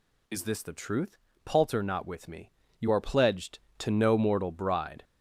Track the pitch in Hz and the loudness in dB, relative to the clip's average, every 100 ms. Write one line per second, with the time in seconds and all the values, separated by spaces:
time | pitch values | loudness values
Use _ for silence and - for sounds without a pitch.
0 | _ _ _ 104 110 107 - 85 - 107 | _ _ _ -8 -6 -6 -8 -14 -4 -2
1 | 196 _ _ _ - 156 156 113 101 92 | -4 _ _ _ 0 2 2 0 -2 -4
2 | - 85 - 82 - _ _ _ 110 104 | -6 -12 -12 -16 -16 _ _ _ 0 0
3 | - 139 120 95 - - _ _ - 107 | 2 4 4 2 -10 -16 _ _ 0 2
4 | 110 110 107 101 92 82 95 87 76 73 | 4 4 4 2 -2 -4 -2 -2 -4 -12
5 | _ _ | _ _